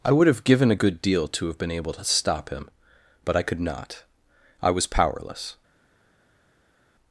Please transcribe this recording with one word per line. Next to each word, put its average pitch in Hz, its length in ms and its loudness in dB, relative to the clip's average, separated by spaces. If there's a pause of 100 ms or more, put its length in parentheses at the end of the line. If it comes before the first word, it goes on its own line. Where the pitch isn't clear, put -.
I 127 80 2
would 156 140 6
have 143 180 2
given 131 280 6
a 104 40 4
good 92 280 0
deal 92 260 0
to - 200 -6
have 80 120 -6
been 85 140 -6
able 80 200 -6
to - 120 -14
stop - 460 -2
him, - 180 -10 (560)
but 85 100 0
I 87 80 2
could 85 180 -4
not. 71 440 -8 (580)
I 90 80 2
was 90 160 -2
powerless. - 720 -4 (1500)